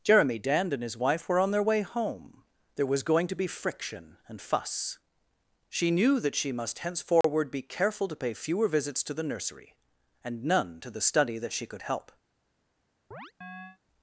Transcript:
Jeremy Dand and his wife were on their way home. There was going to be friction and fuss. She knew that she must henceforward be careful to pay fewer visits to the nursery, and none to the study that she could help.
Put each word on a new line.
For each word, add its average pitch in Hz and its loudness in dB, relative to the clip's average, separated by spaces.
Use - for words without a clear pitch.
Jeremy 151 6
Dand 151 2
and 123 -2
his 113 -6
wife 139 0
were 180 4
on 196 2
their 208 2
way 214 2
home. 170 -6
There 143 2
was 135 0
going 160 4
to 175 -4
be 185 -2
friction 87 -8
and 110 -12
fuss. - -4
She 170 0
knew 233 4
that 147 -2
she - -2
must 120 -6
henceforward 160 2
be 139 -4
careful 202 0
to 165 -6
pay 123 -2
fewer 196 0
visits 147 0
to 151 -4
the 151 -4
nursery, 101 -6
and 120 -6
none 120 0
to 127 -12
the 107 -6
study 123 2
that 113 -6
she - -6
could 101 -12
help. - -4